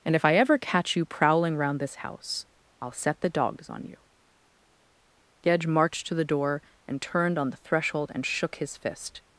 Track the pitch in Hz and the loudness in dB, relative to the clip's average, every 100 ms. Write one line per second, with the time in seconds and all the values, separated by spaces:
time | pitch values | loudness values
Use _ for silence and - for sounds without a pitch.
0 | - 160 156 170 262 294 - 180 - 175 | 2 4 6 6 4 2 2 0 2 -2
1 | 165 - 151 160 170 151 143 143 139 - | -2 2 4 4 2 0 0 -2 -4 -8
2 | - - - - - _ _ _ 123 - | -12 -12 -12 -12 -12 _ _ _ -12 -2
3 | 147 151 - 160 120 - - 55 - - | -2 0 -2 0 0 -2 -14 -12 -12 -16
4 | _ _ _ _ _ _ _ _ _ _ | _ _ _ _ _ _ _ _ _ _
5 | _ _ _ _ 170 170 165 156 160 - | _ _ _ _ 0 2 2 4 2 0
6 | - 165 156 147 143 143 _ _ - 135 | -6 -4 0 0 0 -2 _ _ -10 -8
7 | - 175 175 165 135 - - 160 - 151 | -2 0 0 0 -2 -4 -2 -2 0 -4
8 | 147 127 127 - - - 147 - - - | -4 -4 -4 -4 -4 -4 -8 -6 -8 -6
9 | - - _ | -14 -16 _